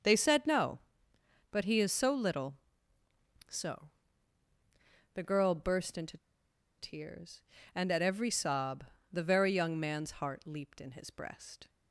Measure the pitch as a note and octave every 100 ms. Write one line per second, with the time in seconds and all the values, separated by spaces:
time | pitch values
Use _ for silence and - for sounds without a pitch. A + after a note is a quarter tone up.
0 | G#3 A3 - D4 D4 D4 D#3 - _ _
1 | _ _ _ _ _ G#3 F#3+ A3 G3+ -
2 | C4 C#4 G3+ D3 C3+ C#3 _ _ _ _
3 | _ _ _ _ - - E3+ - D3+ _
4 | _ _ _ _ _ _ _ _ _ _
5 | _ - E3+ G3 F#3+ E3 F#3 F#3 F3 -
6 | E3 - _ _ _ _ _ _ - D3+
7 | D3+ - E3+ - _ - - F3 F#3 E3+
8 | F3+ G3 A#3+ - D#3+ C#3 C3+ C3+ - _
9 | _ F3 E3 F#3+ G3 F#3+ E3 D#3+ D3+ D3+
10 | D#3 - C#3+ C3+ D#3+ D3+ C#3 - C3+ B2+
11 | - - - - - - - _ _